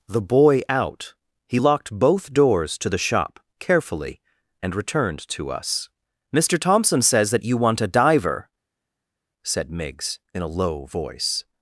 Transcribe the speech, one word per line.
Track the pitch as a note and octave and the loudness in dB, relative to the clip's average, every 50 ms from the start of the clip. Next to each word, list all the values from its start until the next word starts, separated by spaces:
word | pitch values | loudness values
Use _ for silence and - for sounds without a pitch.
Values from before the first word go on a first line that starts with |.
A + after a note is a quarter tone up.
| _ | _
The | - G2 A#2 | -4 -4 -4
boy | G2 F2 A#2+ C3+ D3 D3+ C#3 C3 - | -2 2 4 6 8 6 6 4 0
out, | - C3 C3+ G#2+ D2 - _ - - _ _ _ _ _ _ _ | 0 -2 -2 -2 -4 -6 _ -18 -18 _ _ _ _ _ _ _
he | _ B2 | _ -2
locked | B2 B2 D3 D3 C#3+ _ - | 2 4 4 4 2 _ -10
both | A2 G2 A#2 C#3 F#3 G3 - - B2+ | -2 2 4 4 4 2 -2 -2 2
doors | C#3 C#3+ C3 G#2+ E2+ D#2+ D2 - - | 4 4 4 4 2 0 -4 -6 -6
to | - G#2 | -4 -2
the | F#2 | -2
shop | F2+ - - A#2 G2+ D#2+ - _ - _ _ _ _ | -2 -2 -2 -2 -2 -2 -4 _ -20 _ _ _ _
carefully, | - - F#3 E3 - - - D#2 D2 C2+ - _ _ _ _ _ _ _ _ _ | -2 0 0 0 2 -2 -8 -8 -8 -10 -12 _ _ _ _ _ _ _ _ _
and | - F#2 F2+ | -8 -4 -4
returned | G2+ G#2 - - D#3 B2+ F#2+ D#2 C#2+ - | -4 -6 -4 -2 -2 -2 -2 -4 -8 -10
to | _ - - D2+ C2+ | _ -10 -8 -6 -8
us. | C2 - - - - - - _ _ _ _ _ _ _ _ _ | -8 -8 -6 -6 -6 -6 -8 _ _ _ _ _ _ _ _ _
"Mister | - D3 E3+ - F3+ | -2 0 0 0 -2
Thompson | E3 - F3 G3 A3 A3 - F3 C3+ | -2 2 2 2 2 2 2 2 2
says | A#2 - C3 A2 G#2+ G2+ | 2 4 4 2 2 2
that | A#2+ A2 - | 0 -2 0
you | A2 B2 | 0 0
want | A#2 A#2+ A2+ A2 - | 2 2 0 2 0
a | A2+ | -2
diver," | F#2+ - B2 B2 D3+ D#3+ C#3+ F2+ E2 C2 - - _ _ _ _ _ _ _ _ _ _ _ _ _ _ _ _ _ _ _ _ | 0 2 2 4 4 4 2 2 0 -4 -4 -8 _ _ _ _ _ _ _ _ _ _ _ _ _ _ _ _ _ _ _ _
said | - - F#2 D#2+ D2 | -6 -4 -4 -4 -4
Miggs, | D#2+ E2+ D#2+ C#2+ C#2 C#2+ - - - - _ _ _ | -6 -8 -8 -8 -8 -10 -10 -10 -10 -12 _ _ _
in | F#2 | -6
a | F2 D#2 D#2+ | -6 -4 -2
low | F2 F#2 F2 D#2 C#2+ C#2 | -2 -2 -2 -2 -6 -10
voice. | - - F2 D2+ B1 - - - - - - - _ _ _ | -8 -6 -6 -6 -6 -8 -6 -6 -4 -4 -6 -8 _ _ _